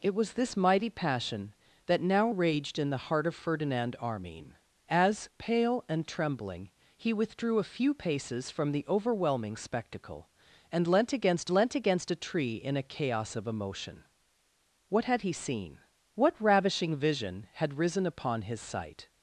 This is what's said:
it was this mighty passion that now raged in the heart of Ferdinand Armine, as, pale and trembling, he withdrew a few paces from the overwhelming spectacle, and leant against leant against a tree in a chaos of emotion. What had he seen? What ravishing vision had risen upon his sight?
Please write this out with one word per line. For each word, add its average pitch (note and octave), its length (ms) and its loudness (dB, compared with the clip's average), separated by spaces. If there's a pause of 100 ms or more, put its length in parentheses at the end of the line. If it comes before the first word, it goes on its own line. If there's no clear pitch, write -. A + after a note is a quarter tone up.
it F#3+ 140 0
was G#3+ 180 0
this B3 240 -2
mighty G3 320 4
passion A#2 640 -2 (320)
that F3 160 4
now G3 280 4
raged E3+ 520 2
in C#3+ 120 0
the C3 180 -4
heart D#3 180 2
of E3 80 -2
Ferdinand C3+ 640 -2
Armine, F2 560 -8 (320)
as, F#3 420 2 (100)
pale A#3 500 0
and D#3+ 180 -2
trembling, G#2+ 640 -4 (260)
he A3+ 160 -2
withdrew A3 460 0
a G3 100 -2
few C#4 240 0
paces C#3 580 -2
from D3 220 0
the D3 140 -2
overwhelming E3+ 720 0
spectacle, - 720 -8 (420)
and E3+ 160 2
leant G3 260 4
against F3+ 380 0
leant G3+ 260 2
against F#3+ 360 0
a F3 40 0
tree B2+ 420 -2
in C3+ 200 -4
a C3+ 60 -2
chaos A#2+ 540 -4
of G#2 100 -6
emotion. G2 560 -6 (840)
What G#3+ 160 2
had B3 160 2
he F#3 120 -2
seen? G2 460 -6 (360)
What C#4 260 2
ravishing F#3+ 560 4
vision A#2+ 580 -2
had C#3+ 240 -2
risen F3 260 2
upon A#2+ 380 -2
his A2 180 -6
sight? D#2+ 480 -8 (140)